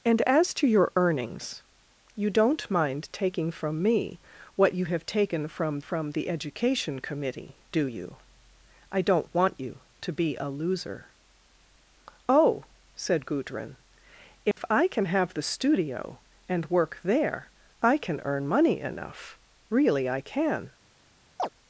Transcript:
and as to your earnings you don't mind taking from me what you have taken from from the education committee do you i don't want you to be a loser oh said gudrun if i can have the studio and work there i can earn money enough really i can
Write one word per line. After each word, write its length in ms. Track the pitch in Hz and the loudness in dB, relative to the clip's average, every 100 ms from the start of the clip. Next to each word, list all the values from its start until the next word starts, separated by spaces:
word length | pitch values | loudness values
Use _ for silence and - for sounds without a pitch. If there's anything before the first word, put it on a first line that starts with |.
and 200 | 233 233 | 2 2
as 320 | - 277 349 | 4 4 4
to 100 | - | 2
your 260 | 262 214 170 | 4 6 6
earnings 680 | - 180 147 117 - - - _ _ _ _ _ | 4 4 2 -2 -8 -12 -14 _ _ _ _ _
you 160 | - 208 | -4 0
don't 380 | 202 220 302 - | 4 4 2 0
mind 360 | 175 147 139 - | 2 2 -2 -8
taking 400 | - 190 180 160 | -2 -2 0 -4
from 320 | - 151 156 | -4 -4 0
me 360 | 196 226 107 170 - - - | 2 2 0 -8 -20 -20 -10
what 180 | - 190 | 2 2
you 120 | 180 | 2
have 200 | 170 170 | -2 -4
taken 420 | - 220 202 160 151 | -2 -2 -2 -2 -6
from 340 | - 156 143 | -4 -4 -4
from 340 | - 165 151 | -6 -6 -4
the 180 | 151 - | -4 -4
education 720 | 165 151 - 240 262 - 135 | -6 -6 -2 0 0 -4 -8
committee 580 | - 143 139 - - - _ | -8 -6 -6 -6 -14 -20 _
do 160 | 160 | -2
you 340 | 139 113 87 - - - - _ _ - - | -2 -4 -10 -14 -20 -20 -20 _ _ -20 -4
i 100 | 196 | -2
don't 300 | 185 175 - | 2 2 2
want 260 | 170 180 - | 0 0 -2
you 200 | 131 - _ _ | -12 -12 _ _
to 120 | - | -8
be 220 | 156 165 | -2 -2
a 120 | 131 143 | -2 -6
loser 600 | 139 170 185 - 98 - _ _ _ _ _ _ _ _ _ - - - | -4 -4 -4 -6 -12 -14 _ _ _ _ _ _ _ _ _ -20 -10 4
oh 380 | 277 285 - - _ _ | 6 6 2 -8 _ _
said 300 | - - 165 | -12 -2 -2
gudrun 520 | - 143 127 110 113 135 _ _ - - - - | 0 -4 -4 -8 -8 -14 _ _ -20 -20 -20 -4
if 180 | - - - | -4 -4 0
i 180 | 220 370 | 2 2
can 180 | - | 0
have 280 | 190 190 180 | 0 0 0
the 80 | - | -4
studio 800 | - - 269 285 156 123 - - _ _ - | -6 -2 2 2 0 -6 -10 -14 _ _ -4
and 220 | 180 147 | -4 2
work 300 | 175 156 - | 2 2 -2
there 480 | 175 254 226 - - _ _ _ | 0 2 0 -4 -12 _ _ _
i 160 | 233 294 | 2 2
can 240 | - 147 | 0 -4
earn 240 | - 139 139 | -2 -2 0
money 320 | 220 320 180 | 2 2 2
enough 600 | - - - - - - _ _ _ | -4 -8 -12 -14 -18 -20 _ _ _
really 360 | 233 285 143 127 | 2 4 2 0
i 140 | 131 | -4
can 480 | - 269 320 139 127 _ _ _ _ _ _ - - _ | -4 -2 -2 -2 -8 _ _ _ _ _ _ -8 -8 _